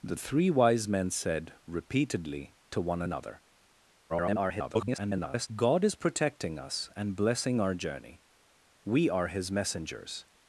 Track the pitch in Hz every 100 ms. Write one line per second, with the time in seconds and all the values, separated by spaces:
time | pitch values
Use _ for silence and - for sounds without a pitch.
0 | 101 87 - 139 185 139 117 117 107 98
1 | 92 - 95 80 80 - - 85 - 131
2 | 151 98 76 71 67 _ _ - 87 85
3 | 87 76 55 - _ _ _ _ _ _
4 | _ 85 101 104 95 90 - 110 104 127
5 | 101 95 82 120 - 107 120 170 208 -
6 | 170 - 151 - 87 78 67 - - -
7 | 104 95 104 120 135 123 95 92 85 69
8 | 58 - _ _ _ _ _ _ - 127
9 | 165 92 87 98 90 98 95 87 78 55
10 | 50 - - _